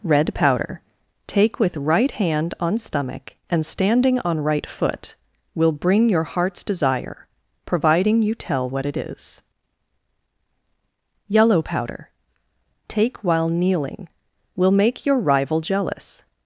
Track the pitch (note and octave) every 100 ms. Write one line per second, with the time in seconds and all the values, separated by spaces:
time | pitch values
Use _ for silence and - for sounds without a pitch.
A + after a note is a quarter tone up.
0 | E3+ D3 D#3+ - D3 B2+ - D3 _ _
1 | _ _ - G3+ A3 - F#3 D#3 C#3+ E3+
2 | C4+ - F3+ D3+ E3 - E3+ A3 - D3
3 | C3 C3 - _ _ E3 D#3 - G3 A#3+
4 | C4 B3+ F3 D#3+ D3+ D3+ - - D#3 -
5 | - - _ _ _ E3 E3 D3 F3 G3+
6 | A#3 F3 D#3+ - F3+ - - F#3 C#3 B2+
7 | - - - _ _ _ - E3+ D#3 E3
8 | G3 A3+ G#3+ A3+ - C#3 B2+ C3+ C#3 C#3+
9 | - - - - _ _ _ _ _ _
10 | _ _ _ _ _ _ _ _ _ _
11 | _ _ _ G#3+ A3+ F3+ - D3 A#2 -
12 | - _ _ _ _ _ _ _ - G#3+
13 | A#3 - F#3 E3 E3 E3+ F3+ F3+ C#3 -
14 | D#3+ _ _ _ _ - F#3 G3 G#3+ -
15 | C#4 C4+ D#3 C#3 C#3 D#3+ D#3 G3 F3 -
16 | - - _ _